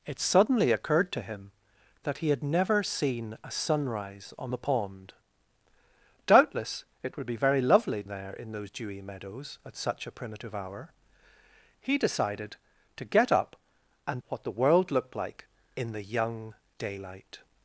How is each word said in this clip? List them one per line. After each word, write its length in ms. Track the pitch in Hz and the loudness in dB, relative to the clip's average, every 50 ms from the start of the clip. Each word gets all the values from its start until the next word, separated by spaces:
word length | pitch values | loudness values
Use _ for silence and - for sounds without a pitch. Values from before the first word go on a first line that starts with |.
| _ | _
It 140 | - 135 - | -8 -8 -4
suddenly 520 | - - - 180 214 - 262 233 175 123 | -2 6 6 6 6 6 4 4 4 4
occurred 400 | 113 104 - - 151 165 190 180 | 4 2 2 2 2 2 2 0
to 100 | - 131 | -4 -8
him 300 | 95 98 110 98 98 101 _ _ _ _ _ _ _ _ _ _ _ | -6 -6 -10 -10 -10 -16 _ _ _ _ _ _ _ _ _ _ _
that 140 | 156 139 | -6 -6
he 120 | - 165 151 | -2 0 0
had 140 | 143 123 143 | 0 0 0
never 380 | 143 151 175 190 185 214 208 | 0 2 2 2 2 2 0
seen 560 | 196 - - - 151 135 123 117 117 110 110 - - | 0 -2 -2 0 0 0 0 -2 -6 -8 -10 -12 -12
a 80 | 123 | -10
sunrise 840 | - - - - 156 151 143 131 117 104 101 98 98 101 98 - - | -8 -6 0 0 0 2 2 -2 -2 -4 -4 -6 -10 -14 -16 -16 -12
on 160 | - 135 120 | -10 -6 -6
the 60 | 127 | -6
pond. 560 | 120 - - 135 117 104 98 98 95 95 - - _ _ _ _ _ _ _ _ _ _ _ _ _ _ _ _ _ _ _ _ _ _ | -4 -2 0 0 0 -2 -4 -8 -14 -18 -20 -20 _ _ _ _ _ _ _ _ _ _ _ _ _ _ _ _ _ _ _ _ _ _
Doubtless 600 | - 196 247 311 - - 123 110 - - - - _ _ _ - | 8 10 10 10 8 -2 -6 -6 -4 -10 -12 -14 _ _ _ -8
it 140 | 127 - | -8 -6
would 100 | - 127 | -6 -6
be 100 | 117 120 | -4 -2
very 240 | 107 135 135 139 135 | 2 2 4 4 4
lovely 420 | 123 127 151 226 - - 117 104 98 | 6 6 6 4 4 2 -4 -4 -4
there 280 | 95 101 95 98 95 - - | -6 -8 -8 -8 -10 -10 -10
in 140 | 120 110 | -10 -8
those 180 | 110 107 104 98 | -8 -8 -8 -8
dewy 320 | - - 117 104 98 98 | -8 -8 -8 -8 -8 -10
meadows 560 | 98 98 98 95 - 98 101 127 147 - - _ _ | -10 -12 -12 -10 -12 -12 -12 -10 -12 -12 -14 _ _
at 100 | 131 - | -16 -12
such 300 | - - 131 - - - 147 | -4 -4 -4 -4 -4 -8 -14
a 40 | |
primitive 440 | - - 127 113 - - - 110 101 | -10 -10 -10 -10 -10 -10 -10 -8 -8
hour; 340 | 101 95 92 98 107 139 - _ _ _ _ _ _ _ _ _ _ _ _ _ _ _ _ _ _ | -8 -8 -8 -10 -10 -12 -14 _ _ _ _ _ _ _ _ _ _ _ _ _ _ _ _ _ _
he 180 | - - 277 277 | -4 -2 0 2
decided 580 | - - - - 120 104 104 104 107 110 - _ _ _ _ _ _ _ _ | 2 0 0 0 -2 -2 -2 -6 -8 -12 -12 _ _ _ _ _ _ _ _
to 80 | - 123 | -14 -10
get 260 | - - 202 247 - | 4 4 4 4 6
up 260 | 165 98 - _ - _ _ _ _ _ _ _ _ _ _ - | 2 2 2 _ -10 _ _ _ _ _ _ _ _ _ _ -6
and 160 | 123 123 - _ | -6 -6 -6 _
what 160 | 131 113 _ | -8 -6 _
the 100 | 120 92 | -6 -2
world 380 | 107 127 139 165 180 185 180 | 2 4 6 6 6 4 2
looked 240 | 143 131 - - - | 0 -2 -2 -2 -8
like 300 | 104 95 92 - - - _ _ _ _ _ _ | -6 -6 -6 -8 -14 -20 _ _ _ _ _ _
in 140 | 135 127 117 | -6 -6 -4
the 140 | 110 107 101 | -6 -8 -8
young 500 | 98 110 117 113 113 117 113 110 110 104 _ _ _ _ _ | -4 0 0 0 0 -2 -8 -10 -12 -14 _ _ _ _ _
daylight. 600 | 117 104 101 98 95 92 95 98 _ _ - - _ _ _ _ | -6 -6 -6 -6 -8 -10 -12 -14 _ _ -20 -20 _ _ _ _